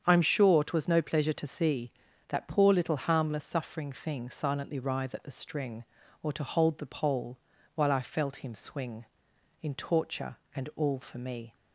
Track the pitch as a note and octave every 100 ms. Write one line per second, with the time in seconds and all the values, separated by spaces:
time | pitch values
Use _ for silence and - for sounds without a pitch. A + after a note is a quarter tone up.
0 | - F3 D#3 - G3+ E3 C#3+ E3 D#3+ E3+
1 | D#3+ D#3 D3+ D3+ D3 - E3 C3+ A#2+ _
2 | _ _ _ - - - G3 F#3 E3+ C#3+
3 | - D#3+ D#3 D3+ - E3 - - C#3+ C3+
4 | - C#3 A#2+ - D3 C#3+ C#3+ C#3 C3 C3
5 | C3 - - - - D3 B2+ A2+ - _
6 | - _ D3+ - C3+ - D#3+ D#3 C#3 -
7 | D3+ C3 A#2+ B2+ _ _ _ - C#3+ C3+
8 | - - C#3+ - B2+ A2 - D3 B2 A2+
9 | A#2 _ _ _ _ _ D3+ C3+ - E3
10 | - - C3 B2 _ C#3+ C3 - D3 C3+
11 | - - B2 A#2+ A#2 _ _